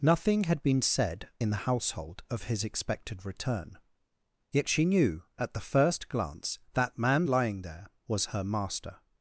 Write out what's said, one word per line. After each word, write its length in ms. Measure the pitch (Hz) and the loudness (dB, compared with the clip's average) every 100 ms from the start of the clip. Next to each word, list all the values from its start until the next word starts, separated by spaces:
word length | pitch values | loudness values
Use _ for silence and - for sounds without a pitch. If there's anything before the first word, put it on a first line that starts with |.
Nothing 420 | 143 170 - 208 | 4 4 4 2
had 180 | 170 156 | 2 2
been 180 | 143 131 | 2 2
said 480 | - - 98 85 - _ | 2 0 0 -2 -12 _
in 120 | 110 | 0
the 180 | 104 - | 0 0
household 540 | 123 - - 76 85 - | -2 -2 -6 -10 -14 -8
of 140 | 113 | -6
his 200 | - 107 | -2 -2
expected 640 | 107 - - 107 - 95 95 | -2 -6 -4 -4 -6 -10 -10
return: 520 | - 131 110 80 - _ _ _ _ _ _ _ | -6 -2 -2 -4 -16 _ _ _ _ _ _ _
yet 160 | 143 139 | 0 2
she 200 | - 170 | 2 4
knew 380 | 190 123 82 - - | 6 4 2 -12 -8
at 140 | 120 | -4
the 80 | 110 | -4
first 480 | - 135 156 - - | 0 4 4 2 -4
glance 500 | 123 82 73 - - - | -4 -4 -6 -10 -10 -6
that 220 | - 123 - | -2 -2 0
man 300 | 120 143 | 2 2
lying 380 | 147 127 120 98 | 4 2 2 -2
there 260 | 90 80 98 _ - | -8 -12 -16 _ -4
was 200 | 104 - | -2 0
her 180 | 107 | -2
master. 520 | 95 107 98 - 85 85 _ _ | 0 -2 -2 -6 -10 -14 _ _